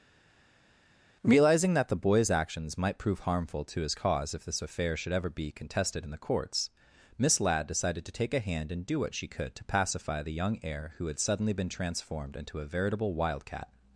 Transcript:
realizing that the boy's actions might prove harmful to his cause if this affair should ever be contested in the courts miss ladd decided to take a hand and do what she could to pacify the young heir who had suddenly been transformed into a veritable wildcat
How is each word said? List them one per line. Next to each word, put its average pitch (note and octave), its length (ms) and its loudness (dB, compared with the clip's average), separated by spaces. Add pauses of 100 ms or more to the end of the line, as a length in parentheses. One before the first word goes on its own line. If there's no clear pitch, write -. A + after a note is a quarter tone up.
(1200)
realizing D#3 500 8
that C#3 160 4
the F#2+ 80 2
boy's G2+ 320 6
actions D#2+ 480 0
might F2+ 200 0
prove F#2+ 220 0
harmful E2+ 460 -2
to - 160 -4
his D2+ 120 -2
cause D2 440 0
if D#2 100 -12
this - 160 -4
affair E2 340 -2
should E2+ 180 -4
ever F2+ 180 0
be D2+ 200 -6
contested - 520 -4
in C#2+ 80 -10
the D2+ 60 -8
courts - 520 -4 (480)
miss C3 240 2
ladd D#2+ 240 2
decided E2+ 400 -2
to - 60 -12
take A#2+ 240 -2
a C#3 40 2
hand E2 320 -4
and F2 140 -6
do D3+ 140 -2
what - 160 -2
she - 120 -8
could - 280 -6
to - 80 -16
pacify D#2+ 580 -2
the D#2+ 120 -6
young F#2 280 -2
heir D#2 380 -8
who E2+ 80 -4
had D2+ 120 -6
suddenly G#2+ 340 0
been F#2 160 -2
transformed D#2+ 680 -6
into D2+ 220 -8
a D2+ 80 -6
veritable G2 480 -2
wildcat D#2 560 -4 (240)